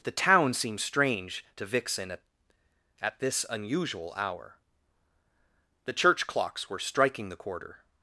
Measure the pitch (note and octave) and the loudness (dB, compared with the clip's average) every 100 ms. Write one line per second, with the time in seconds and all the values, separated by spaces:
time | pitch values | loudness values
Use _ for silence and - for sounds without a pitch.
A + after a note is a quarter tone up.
0 | - - F3+ F#3+ C#3 B2 A#2+ G#2 - C#3+ | -6 0 6 8 6 2 -2 -4 -2 2
1 | C#3 G#2+ F#2 - - - G2 B2 - - | 2 2 -4 -12 -12 -12 -2 -2 -2 -6
2 | F#2+ F2+ _ _ _ _ _ _ _ _ | -6 -10 _ _ _ _ _ _ _ _
3 | G#2+ - C3 - - A2 G#2 D#3 E3 F#2+ | -6 -2 -2 -2 -4 -6 -2 -2 -2 -6
4 | E2+ - G2+ F2+ - - _ _ _ _ | -8 -4 -4 -4 -12 -20 _ _ _ _
5 | _ _ _ _ _ _ _ _ - - | _ _ _ _ _ _ _ _ -8 4
6 | F3+ E3+ - - F2+ - - F#2+ - - | 4 4 0 -2 -2 -4 -8 -8 -4 2
7 | C3+ B2+ G2+ F2+ G2+ F2 - - _ _ | 2 2 -10 -8 -8 -8 -10 -18 _ _